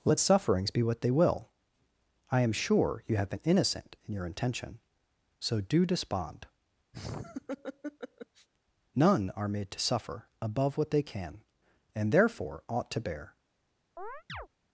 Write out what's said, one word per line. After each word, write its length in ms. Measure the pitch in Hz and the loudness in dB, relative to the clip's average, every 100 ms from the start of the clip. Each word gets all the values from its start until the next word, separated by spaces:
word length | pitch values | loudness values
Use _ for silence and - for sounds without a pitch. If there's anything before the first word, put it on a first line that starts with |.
Let 160 | 139 156 | 4 2
sufferings 540 | - 196 - 92 101 | 4 4 4 2 2
be 120 | 120 | 0
what 180 | 113 117 | 0 0
they 100 | 120 | 2
will, 380 | 135 160 - - _ _ _ _ _ _ _ _ | 4 4 2 -6 _ _ _ _ _ _ _ _
I 100 | 127 | 2
am 100 | 120 | 2
sure 520 | 110 - 214 87 - - | 0 2 2 2 -2 -2
you 100 | 104 | 0
have 120 | 98 | 0
been 100 | 98 | -2
innocent 520 | 156 180 131 - - - - | 2 2 2 -4 -10 -18 -8
in 80 | |
your 120 | 101 | -6
intention. 540 | 85 92 123 117 - 117 _ _ _ _ _ _ | -6 -4 -4 -4 -10 -14 _ _ _ _ _ _
So 220 | - 113 | -2 -2
do 240 | 95 156 180 | 2 2 2
despond. 600 | 180 - 98 82 - - _ _ _ _ - - 659 679 640 - - - - 294 294 - _ - _ _ _ _ _ _ | 0 -2 -4 -4 -12 -20 _ _ _ _ -12 -10 -10 -10 -14 -12 -12 -12 -12 -14 _ -18 _ -20 _ _ _ _ _ _
None 360 | 127 170 170 95 | 4 4 4 0
are 160 | - 104 | -4 -4
made 240 | 104 98 | -2 -6
to 80 | - | -4
suffer 480 | - 117 - 71 - _ | -2 -2 -4 -12 -14 _
above 360 | 110 107 139 147 | -4 0 0 0
what 140 | 147 | 0
they 100 | 151 | 0
can, 400 | 143 104 82 107 _ _ _ _ _ | -2 -10 -10 -12 _ _ _ _ _
and 160 | 110 107 | -2 2
therefore 520 | 151 226 - - - - | 4 4 0 -10 -10 -6
ought 220 | 120 - | -6 -2
to 100 | - | -4
bear. 320 | 107 73 71 _ _ _ _ _ _ 349 403 554 698 679 - _ _ | -4 -8 -12 _ _ _ _ _ _ -12 -12 -12 -12 -14 -14 _ _